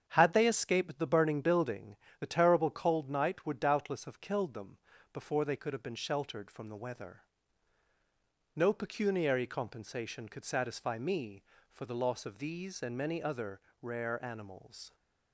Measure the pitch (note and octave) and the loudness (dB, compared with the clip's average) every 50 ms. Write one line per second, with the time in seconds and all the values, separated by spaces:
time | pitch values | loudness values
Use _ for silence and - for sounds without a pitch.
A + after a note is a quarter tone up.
0 | _ _ - D#3 E3+ E3+ - E3 D#3+ A#3 - - - - F3+ F#3 F3+ E3+ C#3 - | _ _ 8 8 8 8 8 6 6 6 4 2 2 2 2 2 2 0 -2 -4
1 | E3 C3 E3+ D#3+ D#3+ D#3 D3+ D3 C3 E3 F3 F3 D#3+ B2 G#2 G2+ G#2 G#2 G2+ _ | 0 4 4 4 4 4 2 2 4 4 4 4 4 2 -2 -6 -8 -16 -18 _
2 | _ - - _ - - - E3 E3+ F3 F3 D#3+ D#3+ D3 - - - E3+ E3 D#3+ | _ -20 -10 _ -10 -4 2 6 8 8 8 6 4 0 -2 0 0 2 2 2
3 | D3 C3 C#3+ C#3 C#3+ E3+ F#3+ - - D3+ D3 A#2+ - C#3+ D3 C#3+ - - C#3 - | -2 -4 -2 0 0 0 -2 -4 -6 -6 -4 0 2 2 2 2 0 -4 -8 -8
4 | - B2 - _ - - G3+ G#3 G3 D#3 G#2+ A2 G2 F#2+ - _ _ _ - - | -8 -14 -16 _ -8 -4 -2 -2 -2 -2 -6 -12 -14 -14 -18 _ _ _ -20 -20
5 | - _ _ C#3+ - - D3 D3+ D3+ C#3+ C#3+ - - D#3 C#3 B2+ - C3+ A#2 - | -20 _ _ -12 -6 -2 0 0 0 0 -2 -4 -4 -8 -8 -6 -8 -10 -8 -8
6 | - - D3+ C#3+ C#3 - - G#2+ G2+ - - - A2 G#2+ G#2+ G2+ A2+ B2 A#2+ - | -4 -2 -2 -2 -2 -6 -10 -12 -12 -12 -14 -14 -12 -12 -10 -10 -10 -10 -10 -10
7 | G#2 F2+ F#2+ - _ _ _ _ _ _ _ _ _ _ _ _ _ _ _ _ | -12 -16 -16 -20 _ _ _ _ _ _ _ _ _ _ _ _ _ _ _ _
8 | _ _ _ _ _ _ _ _ _ _ _ D3+ E3 G3 G#3+ - G#3 - - - | _ _ _ _ _ _ _ _ _ _ _ 2 2 2 2 0 -6 -10 -6 -2
9 | G#3+ G3+ F#3+ F3+ E3 C#3+ C3 B2+ B2 A#2+ - C#3 A#2+ G#2+ - A#2+ G#2+ - - B2+ | 0 0 2 2 2 2 2 0 0 -4 -4 -6 -6 -6 -8 -12 -12 -8 -8 -6
10 | A2+ G#2+ - - A#2 G#2 - C#3+ - - - C3+ B2+ A#2+ - - _ C3 A#2 A2+ | -6 -6 -8 -10 -12 -12 -12 -10 -8 -2 -2 0 -2 -2 -6 -6 _ -4 -4 -2
11 | B2 E3+ G3 E3+ B2 G#2 G2 G2 _ _ _ _ _ _ _ - C#3 G#2+ B2 A#2+ | -2 -2 -2 -2 -4 -8 -12 -16 _ _ _ _ _ _ _ -12 -10 -6 -4 0
12 | B2+ B2 A#2+ - - B2 G2 G2 C#3 D#3 E3 F3 F#3 F#3+ F3+ - - A#2+ A#2+ B2+ | 0 0 0 -2 -8 -12 -10 -8 -8 -8 -6 -8 -10 -10 -8 -6 -6 -6 -4 -4
13 | C#3 D#3 E3 E3 - D3+ D3 A#2+ A2+ G2+ G2 - _ _ _ _ - A#2 A#2+ A#2 | -2 -2 -4 -4 -4 -4 -4 -4 -6 -6 -8 -12 _ _ _ _ -8 -6 -4 -4
14 | A#2 A#2 A#2 A#2+ - B2 A#2 A2 G#2 G2 F#2 - - - - - - - _ _ | -2 -2 -4 -4 -4 -8 -8 -8 -10 -12 -14 -16 -18 -18 -18 -18 -18 -18 _ _
15 | _ _ _ _ _ _ | _ _ _ _ _ _